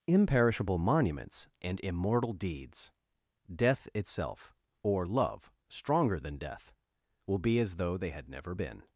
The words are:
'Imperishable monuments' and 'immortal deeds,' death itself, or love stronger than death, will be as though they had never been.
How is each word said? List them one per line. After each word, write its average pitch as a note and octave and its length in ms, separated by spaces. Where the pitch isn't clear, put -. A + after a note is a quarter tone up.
'Imperishable A#2+ 680
monuments' F2 680
and F#2 200
'immortal G#2 520
deeds,' D#2 580
death A#2+ 400
itself, - 600
or F#2+ 220
love G2+ 460
stronger C#3+ 500
than C#2+ 180
death, - 360
will G2 120
be A2+ 200
as G#2 160
though F2 220
they F2+ 140
had C#2+ 180
never C#2+ 260
been. C2+ 300